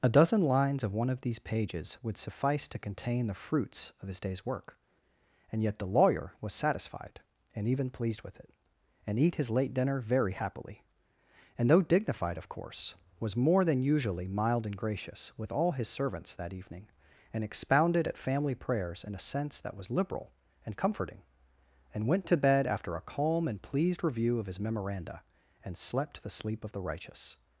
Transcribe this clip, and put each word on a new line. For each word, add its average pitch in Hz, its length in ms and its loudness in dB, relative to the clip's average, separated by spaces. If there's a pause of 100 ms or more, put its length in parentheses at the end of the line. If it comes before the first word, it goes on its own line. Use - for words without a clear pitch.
A 127 60 6
dozen 170 320 8
lines 139 420 4
of 98 120 -2
one 120 160 2
of 123 100 -4
these 120 160 -2
pages 107 640 -4
would 113 160 -4
suffice 143 520 -2
to - 100 -10
contain 120 480 -2
the 101 80 -2
fruits - 640 -2
of 98 60 -8
his 95 120 -6
day's 95 240 -6
work; - 360 -8 (720)
and 110 100 -2
yet 107 160 0
the 101 80 -4
lawyer 107 560 2
was 101 120 -4
satisfied, - 680 -4 (360)
and 104 120 -2
even 127 240 0
pleased 117 320 -4
with - 160 -14
it, - 120 -20 (540)
and 107 140 0
eat 170 160 4
his 123 160 -2
late 127 240 0
dinner 131 260 0
very 110 320 2
happily; - 500 -8 (720)
and 120 140 2
though 175 140 10
dignified, 131 560 2
of - 100 -14
course, - 460 -8 (240)
was 104 160 -2
more 160 280 6
than 143 200 4
usually 117 440 2
mild 110 380 2
and 104 100 -4
gracious - 600 -6
with - 140 -8
all 156 220 0
his 127 140 -2
servants 95 460 -4
that 87 180 -6
evening, 92 380 -12 (420)
and 110 120 -2
'expounded 160 640 4
at - 100 -4
family 139 380 0
prayers' 92 480 -2
in 104 100 -6
a - 140 -2
sense 143 320 -2
that - 180 -8
was 98 140 -8
liberal - 420 -2 (320)
and 110 120 -6
comforting; - 440 -2 (720)
and 107 140 -2
went 185 180 2
to 147 180 4
bed 139 220 6
after 98 300 -2
a 80 100 -6
calm 160 420 0
and 107 140 -4
pleased 170 420 0
review 120 360 2
of 104 80 -4
his 92 120 -8
memoranda, 101 640 -4 (420)
and 90 140 -8
slept - 460 -2
the 101 120 -6
sleep 110 280 -4
of 107 80 -8
the 101 100 -6
righteous. - 560 -8 (240)